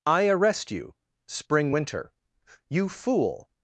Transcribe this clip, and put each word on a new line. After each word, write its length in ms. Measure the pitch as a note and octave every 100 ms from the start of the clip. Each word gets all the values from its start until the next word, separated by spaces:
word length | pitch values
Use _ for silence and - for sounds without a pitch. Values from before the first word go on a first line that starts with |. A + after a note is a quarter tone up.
| -
"I 200 | E3+ G3+
arrest 420 | F#3+ G#3+ G3+ -
you" 240 | F#2+ - _ _ _ -
spring 460 | - - D3+ D3
Winter. 420 | D3 D3 F#2 - _ _ _ _ - _
"You 180 | D#3+ F#3+
fool!" 600 | - - A#3+ G#2 A#1+ - _